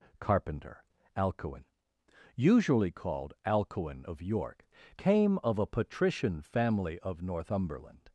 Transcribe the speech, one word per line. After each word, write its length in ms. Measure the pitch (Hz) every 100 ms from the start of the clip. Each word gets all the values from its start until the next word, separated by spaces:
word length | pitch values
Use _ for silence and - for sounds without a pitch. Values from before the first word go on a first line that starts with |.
| _ _
CARPENTER 640 | - 98 - 73 - - _ _ _ -
Alcuin, 480 | 95 - - 69 - _ _ _ _ - -
usually 560 | - 139 240 185 123 92
called 440 | - 92 71 71 - 98
Alcuin 600 | 107 98 - 80 67
of 180 | 67 82
York, 460 | 87 107 64 - _ - - -
came 400 | 185 214 208 190
of 200 | 117 104
a 80 | 101
patrician 760 | 120 110 - 185 - 117 80
family 580 | - 120 117 107 87 82
of 220 | 95 82
Northumberland. 800 | 92 85 - 98 90 67 - - -